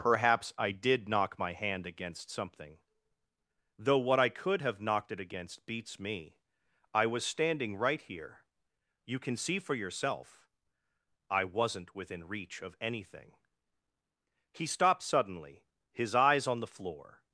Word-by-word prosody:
Perhaps 115 Hz, 0 st, +5 dB
I 100 Hz, -, +1 dB
did 110 Hz, +3 st, +2 dB
knock 100 Hz, -3 st, +1 dB
my 90 Hz, -, -2 dB
hand 95 Hz, -1 st, -2 dB
against 90 Hz, -1 st, -9 dB
something, 75 Hz, +1 st, -9 dB, 1.0 s
though 135 Hz, +6 st, +5 dB
what 130 Hz, +1 st, +4 dB
I 130 Hz, -2 st, +7 dB
could 190 Hz, -, -1 dB
have 120 Hz, -6 st, -1 dB
knocked 105 Hz, -1 st, 0 dB
it -, -, -7 dB
against 90 Hz, -1 st, -10 dB
beats 115 Hz, -3 st, -7 dB
me. 100 Hz, -6 st, -7 dB, 0.6 s
I 110 Hz, +1 st, +6 dB
was 120 Hz, +1 st, -1 dB
standing 150 Hz, -10 st, 0 dB
right -, -, +2 dB
here, -, -, -13 dB, 0.6 s
you 130 Hz, +2 st, -5 dB
can 130 Hz, -2 st, -3 dB
see 170 Hz, -, 0 dB
for 145 Hz, -, -3 dB
yourself 100 Hz, -8 st, -4 dB, 0.8 s
I 95 Hz, 0 st, +4 dB
wasn't 95 Hz, -2 st, -2 dB
within 90 Hz, -3 st, -10 dB
reach 100 Hz, -2 st, -8 dB
of 95 Hz, -1 st, -11 dB
anything 115 Hz, -2 st, -6 dB, 1.2 s
He 165 Hz, -, -4 dB
stopped 180 Hz, +3 st, +5 dB
suddenly, 85 Hz, -, -1 dB, 0.3 s
his 120 Hz, -1 st, -2 dB
eyes 140 Hz, +1 st, +7 dB
on 120 Hz, -2 st, 0 dB
the 115 Hz, -, -8 dB
floor -, -, -11 dB
110 Hz, 145 wpm, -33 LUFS, 95-125 Hz, 1.2 s, I